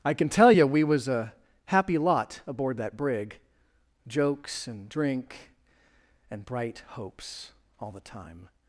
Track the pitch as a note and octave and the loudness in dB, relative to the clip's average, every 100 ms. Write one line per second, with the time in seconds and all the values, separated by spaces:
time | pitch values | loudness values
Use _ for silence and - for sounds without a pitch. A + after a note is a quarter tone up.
0 | C#3+ D3+ D#3+ - A#3+ F#3+ C#3+ D3+ D3+ D3+ | -2 0 0 8 8 10 6 4 4 2
1 | B2 A#2+ A2+ - _ _ - F#3+ F#3+ D#3+ | 0 -4 -4 -14 _ _ 0 0 2 0
2 | E3 D3 G#2+ - - B2+ C3 A#2+ G#2+ A2 | 2 2 0 -10 -12 -4 -4 -4 -6 -4
3 | C#3+ A2+ G#2+ - _ _ _ _ _ _ | -4 -4 -6 -14 _ _ _ _ _ _
4 | B2 C3+ C#3+ C#3+ - - - G#2+ G#2 D3+ | -6 0 0 -2 -8 -12 -10 -12 -8 -4
5 | D3 C3 B2+ - - _ _ _ _ _ | -2 -2 -6 -18 -20 _ _ _ _ _
6 | _ _ _ G#2+ G#2+ B2 A#2+ - - - | _ _ _ -14 -8 -6 -6 -10 -16 -14
7 | G2 - - - - _ _ _ A2 F#2+ | -14 -14 -18 -16 -20 _ _ _ -16 -16
8 | - A2+ E2+ E2+ F#2+ _ | -18 -18 -18 -20 -20 _